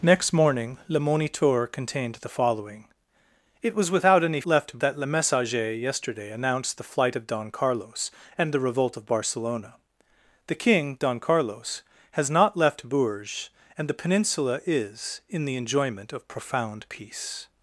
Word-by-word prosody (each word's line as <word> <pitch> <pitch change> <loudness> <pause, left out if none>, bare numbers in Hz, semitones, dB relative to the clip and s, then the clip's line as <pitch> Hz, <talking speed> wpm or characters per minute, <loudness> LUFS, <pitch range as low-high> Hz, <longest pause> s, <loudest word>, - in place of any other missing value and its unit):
Next 180 +1 +6
morning 130 -6 +3
Le 155 -2 +1
Moniteur 145 -4 +2
contained 125 -2 -5
the - - -11
following: 110 -3 -1 0.8
"It 230 -1 -1
was 200 -4 +2
without 190 -1 +7
any 160 -4 +1
left 150 -6 +2
that 140 +1 +1
Le 140 - -3
Messager 125 -7 +1
yesterday 115 -4 -4
announced 130 +2 -1
the - - -12
flight 125 -2 +1
of 115 - -6
Don 110 -2 -5
Carlos 125 -5 -2 0.3
and 160 -4 +1
the 145 - +3
revolt 130 -1 0
of 115 - -12
Barcelona. 115 0 -2 0.7
The - - -2
king 165 - +3
(Don 125 -1 -1
Carlos) 115 -8 0 0.3
has 150 -2 0
not 200 +5 +6
left 150 -6 +2
Bourges, 105 -7 -2 0.3
and 155 -1 -5
the 150 - -3
peninsula 180 -8 +1
is 115 - -3
in 160 -5 -3
the 130 -2 -3
enjoyment 120 -4 -2
of - - -10
profound 110 -5 -5
peace. - - -9
130 Hz, 155 wpm, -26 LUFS, 115-155 Hz, 0.8 s, without